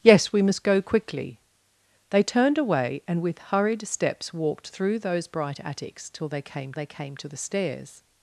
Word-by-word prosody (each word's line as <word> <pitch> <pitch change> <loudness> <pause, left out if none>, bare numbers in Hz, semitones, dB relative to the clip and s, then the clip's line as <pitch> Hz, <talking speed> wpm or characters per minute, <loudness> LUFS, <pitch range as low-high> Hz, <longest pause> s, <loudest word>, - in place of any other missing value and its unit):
"Yes, 215 -6 +10
we 205 - +5
must 195 -1 +3
go 195 -1 +5
quickly." 220 +1 -2 0.7
They 200 0 +6
turned 260 +7 +4
away 140 - +1
and 170 -2 0
with 170 -2 -2
hurried 210 +2 0
steps - - -2
walked 155 -3 -3
through 200 +4 -1
those 175 -5 -2
bright 150 -4 -5
attics 145 -1 -9
till 155 - -7
they 145 -1 -5
came 135 -1 -10
they 150 +2 -6
came 140 -1 -11
to 145 - -10
the 145 - -14
stairs. 175 - -4
175 Hz, 180 wpm, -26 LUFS, 145-205 Hz, 0.7 s, Yes